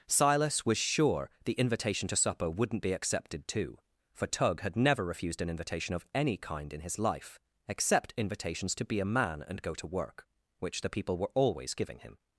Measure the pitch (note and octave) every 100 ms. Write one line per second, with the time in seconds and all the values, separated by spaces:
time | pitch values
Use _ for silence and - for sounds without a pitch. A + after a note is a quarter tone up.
0 | - - C#3+ D3 D3+ - - G#2+ - -
1 | D3 D#2 C2+ _ - A#2+ B2+ A2+ A2+ G2
2 | F#2 G2+ A2 - E2+ E2+ A#2 G#2 F#2+ F#2
3 | - F#2+ - D#2 - A2+ D2 - _ _
4 | _ - F#2+ - A#2+ E2+ G2+ G#2 C3+ B2+
5 | F2+ E2+ E2+ E2 E2+ E2 E2 E2 - G#2+
6 | - C3+ D3 G2 - D#2 D2 D2+ F2 -
7 | G#2+ D2 - - _ _ - G#2 - G3
8 | - - G#2 G2+ - E2 F#2+ - A#2+ G#2+
9 | F#2+ A#2+ G#2 D2+ - F#2+ F2 D#2 D#2+ F2+
10 | C2+ - - _ _ _ F#2 - - -
11 | F#2+ F2 G2 C3 C3+ D2 C2 - - A#1+
12 | A1+ - _